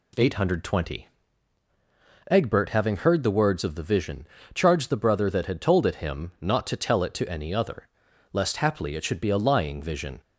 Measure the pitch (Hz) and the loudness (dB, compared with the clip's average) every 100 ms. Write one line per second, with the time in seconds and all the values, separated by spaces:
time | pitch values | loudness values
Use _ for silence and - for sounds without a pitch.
0 | _ - 123 110 92 87 - 95 85 - | _ 0 0 2 -2 -2 0 -2 -2 -8
1 | - _ _ _ _ _ _ _ _ _ | -14 _ _ _ _ _ _ _ _ _
2 | _ _ - 196 127 101 98 110 107 104 | _ _ 2 2 4 2 2 0 0 2
3 | 165 175 120 101 104 92 95 78 80 101 | 2 4 2 4 4 2 -4 -6 0 0
4 | - 73 - - - - 180 175 127 120 | 0 -10 -14 -20 -14 2 4 4 0 0
5 | 113 104 101 92 85 85 - 185 101 - | 0 2 0 0 -2 -2 2 4 2 -2
6 | 78 71 85 _ 87 120 - 120 - 110 | -8 -6 -10 _ -2 -2 -2 -6 0 0
7 | 87 - 113 82 76 104 110 - _ _ | 0 -4 -6 -4 -4 -4 -4 -8 _ _
8 | _ _ _ 95 95 - 151 - 76 78 | _ _ _ -2 -2 0 -2 -2 -6 -6
9 | - 90 107 101 117 139 78 71 76 76 | -4 -2 0 0 2 2 0 -6 -6 -6
10 | 71 64 _ | -8 -12 _